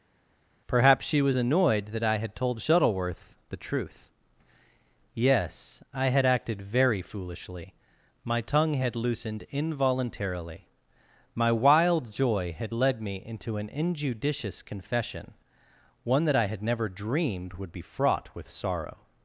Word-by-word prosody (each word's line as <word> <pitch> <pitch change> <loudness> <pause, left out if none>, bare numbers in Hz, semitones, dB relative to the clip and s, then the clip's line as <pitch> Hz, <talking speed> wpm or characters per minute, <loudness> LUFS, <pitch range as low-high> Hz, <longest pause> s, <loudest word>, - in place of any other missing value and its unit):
Perhaps 135 +2 +6
she 150 -2 +3
was 135 -2 +3
annoyed 125 - +3
that 115 +1 -4
I 110 -1 +2
had 110 -1 -6
told 125 -3 -2
Shuttleworth 95 - +1
the - - -8
truth. - - -6 1.0
Yes, 115 - +1
I 130 0 +1
had 135 0 +3
acted 120 -5 +1
very 110 0 +2
foolishly. 90 -3 -10 0.5
My 120 0 0
tongue 150 +6 +2
had 130 -3 -1
loosened 115 -2 -3
involuntarily. 130 - -2 0.7
My 115 0 +2
wild 145 +1 +5
joy 100 -9 0
had 115 0 -5
led 130 0 +1
me 100 -3 -6
into 110 -1 -6
an 105 0 -5
injudicious 145 - -2
confession 110 +4 -5 0.7
one 135 +6 +2
that 145 -3 +3
I 115 - +4
had 105 0 -6
never 115 -1 0
dreamed 105 - -3
would 95 -1 -9
be - - -10
fraught - - -1
with - - -11
sorrow. - - -5
115 Hz, 135 wpm, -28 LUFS, 105-135 Hz, 1.0 s, Perhaps